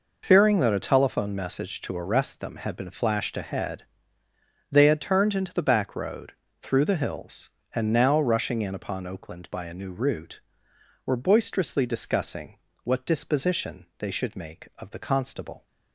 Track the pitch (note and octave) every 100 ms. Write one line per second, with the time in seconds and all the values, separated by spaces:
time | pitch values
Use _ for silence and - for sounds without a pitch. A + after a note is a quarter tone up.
0 | _ _ - F#3+ G#3+ G3+ B2 G2+ - C3+
1 | C#3 - G#2 G2 F2+ - F#2+ - - F2+
2 | F2 A#2 C#3 - E2+ - A2 F#2+ F#2 -
3 | A2+ G#2+ - G2+ - C3 E2+ E2 - _
4 | _ _ _ _ _ _ _ C#3+ D3 D3+
5 | - F#3+ G#3+ G3 F#3 - D3 A#2 G2 -
6 | E2 D2+ - _ _ _ - C3+ D#3+ F3
7 | A#2 D#2 - - - _ _ - A2 A#2
8 | C3 D3+ C3+ A2+ - A#2 G2 G2 - F#2+
9 | F2+ F#2+ - F2 E2+ F#2 F2 F2 F#2+ F2+
10 | C3+ E2 D#2 - _ _ _ _ _ _
11 | - B2 D3+ A3 - - E3+ - B2 A#2+
12 | - G2+ - E2 D2+ - _ _ - B2
13 | - D#3+ - C#3+ F3+ F3+ - D#2 - _
14 | G2+ - A#2 G2 D#2+ D#2+ - - G2+ -
15 | - C3+ B2+ - - - _ _ _